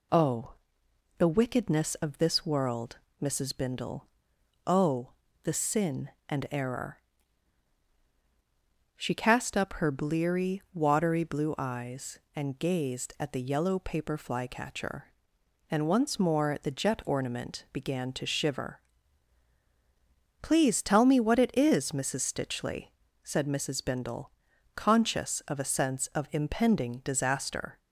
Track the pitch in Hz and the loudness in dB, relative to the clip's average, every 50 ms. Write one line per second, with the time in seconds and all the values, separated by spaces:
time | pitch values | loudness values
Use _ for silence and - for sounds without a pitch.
0 | _ _ - 170 160 135 123 113 117 - - _ _ _ _ _ _ _ _ _ | _ _ 4 6 6 4 2 -2 -6 -12 -18 _ _ _ _ _ _ _ _ _
1 | _ _ _ _ 175 170 156 220 240 - - 254 208 - 151 156 156 - - - | _ _ _ _ 2 4 6 4 2 4 2 0 2 2 0 0 0 -2 -4 -4
2 | - 151 139 _ 165 165 - - - 170 151 139 135 127 120 117 117 117 - - | -4 -6 0 _ 0 2 2 0 0 0 0 0 0 0 -2 -4 -6 -10 -12 -20
3 | _ _ _ _ - 143 - - 139 131 - - 135 127 127 120 117 - - 135 | _ _ _ _ -4 -4 -2 -2 -4 -6 -4 -4 -4 -4 -4 -6 -6 -8 -8 -10
4 | - _ _ _ _ _ _ _ _ _ _ _ _ - 175 190 190 160 131 123 | -12 _ _ _ _ _ _ _ _ _ _ _ _ 2 4 4 4 4 2 0
5 | 123 - _ _ _ _ _ _ _ 170 156 - - - - 220 202 160 131 135 | -4 -10 _ _ _ _ _ _ _ -4 -2 -2 -2 0 0 0 0 0 -2 -4
6 | 135 143 _ _ _ - 151 139 - - - 143 135 127 123 127 - - - _ | -8 -10 _ _ _ -4 -4 -4 -4 -4 -4 -4 -4 -4 -4 -6 -6 -8 -10 _
7 | _ _ _ _ _ _ _ _ _ _ _ _ _ _ _ _ _ _ _ _ | _ _ _ _ _ _ _ _ _ _ _ _ _ _ _ _ _ _ _ _
8 | _ _ _ _ _ _ _ _ _ _ _ _ _ _ _ _ _ _ _ _ | _ _ _ _ _ _ _ _ _ _ _ _ _ _ _ _ _ _ _ _
9 | - - 170 - - 220 226 247 - - - 202 196 - - - 180 151 139 135 | -4 -4 -2 2 4 4 4 4 2 -2 0 -2 -2 -2 -2 -2 -2 -2 0 -2
10 | 151 147 160 165 165 175 180 185 185 185 190 196 _ _ - 175 151 147 147 156 | -2 -2 0 0 0 0 0 0 0 -2 -4 -6 _ _ -4 0 2 4 4 4
11 | 170 170 165 165 165 - - 143 151 156 - - 135 127 123 120 120 123 123 135 | 4 2 2 0 0 -2 -2 -2 0 -2 -2 -2 -4 -4 -4 -6 -8 -10 -10 -12
12 | - - - - _ _ _ 156 143 139 131 _ - 170 185 170 147 131 123 127 | -12 -14 -16 -18 _ _ _ -4 -4 -4 -4 _ 0 0 0 0 0 -2 -4 -6
13 | - - - _ 151 - - 131 127 131 139 147 165 190 190 185 _ - - 160 | -8 -12 -8 _ -8 -4 -4 -6 -2 0 0 0 2 0 0 -2 _ -2 -4 -4
14 | 151 - 151 151 - - 123 123 127 127 - - 123 131 _ - - - - 131 | -2 -4 -6 -6 -4 -4 -4 -4 -4 -6 -8 -10 -10 -10 _ -8 -8 -8 -8 -10
15 | - _ _ _ _ _ _ _ _ _ _ _ _ _ 165 151 151 156 180 233 | -14 _ _ _ _ _ _ _ _ _ _ _ _ _ -4 -2 0 2 2 2
16 | 285 - - - 190 170 156 151 151 147 147 - - 151 135 - - 196 220 - | 2 0 0 0 2 2 2 2 0 0 -2 -2 -4 -6 -6 0 0 0 0 0
17 | - - 143 135 131 123 120 120 - - - - - _ - 143 131 - 135 127 | -2 -2 -2 -2 -2 -4 -6 -6 -8 -10 -12 -14 -16 _ -12 -8 -6 -4 -4 -4
18 | 127 127 127 - - - - - - 151 135 - - - - - _ _ _ _ | -4 -6 -6 -8 -6 -4 -4 0 0 -2 -2 -2 -8 -8 -10 -16 _ _ _ _
19 | _ _ _ _ _ _ _ _ _ _ _ _ _ _ _ _ _ _ _ _ | _ _ _ _ _ _ _ _ _ _ _ _ _ _ _ _ _ _ _ _
20 | _ _ _ _ _ _ _ _ - - 302 330 320 247 190 - - - 202 214 | _ _ _ _ _ _ _ _ 0 2 4 6 6 4 4 0 0 4 6 8
21 | 247 262 269 254 220 220 233 247 247 233 - 247 285 311 262 151 135 - - 139 | 8 8 6 6 6 4 4 4 4 2 4 4 4 6 4 4 2 -2 -4 -4
22 | 135 - - 131 - - - - 139 - - - - - - - - _ _ _ | -4 -4 -4 -4 -4 -4 -4 -6 -6 -6 -6 -6 -6 -6 -6 -8 -12 _ _ _
23 | _ _ _ _ _ - - 165 139 143 139 139 - - 135 - - - 127 127 | _ _ _ _ _ -2 -2 0 0 0 -2 -2 -4 -4 -6 -4 -2 -2 -2 -2
24 | 120 120 117 - 135 - _ _ _ _ _ _ _ _ _ - - 208 220 233 | -4 -6 -8 -8 -12 -14 _ _ _ _ _ _ _ _ _ -2 4 4 6 6
25 | 220 - - - - - - - - - 147 139 135 - - - 143 131 131 127 | 4 2 -2 -4 -4 -4 -6 -8 -6 -6 -6 -4 -4 -2 0 0 0 0 0 -4
26 | - - _ 170 139 - - 151 147 147 - - 226 233 214 160 127 120 120 127 | -6 -4 _ -6 -4 -2 -2 -2 -2 -2 0 2 4 4 4 2 0 -6 -6 -8
27 | _ - 135 - 135 127 135 143 - - - - - - - _ _ _ | _ -4 -2 0 0 0 -2 -2 -4 -6 -6 -8 -8 -10 -16 _ _ _